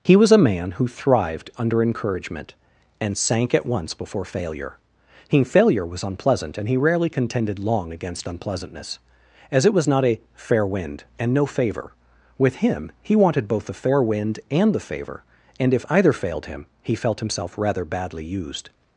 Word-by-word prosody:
He 180 - +9
was 220 +2 +7
a 220 - +12
man 95 - +3
who 125 +8 -1
thrived 120 - 0
under 115 -1 +1
encouragement, 110 -5 -4 0.4
and 105 -2 -3
sank 120 +3 +1
at - - +2
once 120 -10 -3
before - - -7
failure; 80 -5 -8 0.5
he 145 -3 +5
failure 180 - +4
was 90 +2 -8
unpleasant, 95 +1 -1
and 105 0 -5
he 130 - +1
rarely 165 +5 +3
contended 120 - -2
long 100 -5 -2
against 85 +1 -8
unpleasantness; 90 0 -8 0.5
as 130 - +3
it 205 - +7
was 175 -6 +2
not 135 -2 +3
a" 115 -3 +2
fair 110 -4 0
wind 90 -7 -6 0.2
and 120 +1 0
no 145 +1 +3
favor" 125 -8 -3 0.4
with 130 -1 +3
him, 235 +1 -1
he 210 - 0
wanted 170 - +4
both 105 -2 -2
the - - -8
fair 135 +2 +2
wind 110 -2 -1
and 195 +10 +4
the - - -1
favor, 70 - -10 0.4
and 130 0 +3
if 125 - +1
either - - +6
failed - - -6
him - - -12 0.2
he - - -2
felt 110 -1 -2
himself 105 -5 -5
rather 105 -3 -1
badly 90 -3 -7
used. 85 -4 -8
115 Hz, 180 wpm, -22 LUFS, 95-135 Hz, 0.5 s, a